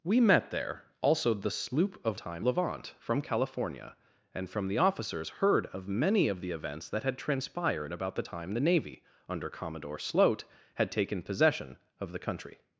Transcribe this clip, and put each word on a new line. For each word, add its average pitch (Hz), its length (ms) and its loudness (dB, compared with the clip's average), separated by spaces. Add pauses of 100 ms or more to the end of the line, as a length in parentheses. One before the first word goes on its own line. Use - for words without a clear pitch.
We 208 160 4
met 202 300 6
there 71 360 -4 (140)
also 135 360 4
the 101 160 -2
sloop - 520 -2
of 107 160 0
time 87 320 -6
levant, 123 600 0
from 120 240 0
California, 101 760 -2 (380)
and 92 140 -4
from 98 200 -2
the 101 100 0
officers 113 600 -2
heard 180 260 4
of 95 220 -8
many 147 400 2
of 92 120 -2
the 90 100 -4
events 78 400 -6
that 110 120 -2
had 131 140 -2
transpired 131 760 -2
about 95 220 -4
the 113 80 -2
time 87 320 -6
the 117 80 0
navy, 143 440 2 (240)
under 85 200 -2
Commodore 78 520 -6
Sloat, 160 440 2 (300)
had 101 160 0
taken 98 320 0
possession 101 560 0 (220)
of 92 100 -4
the 87 140 -8
country. 85 340 -6 (220)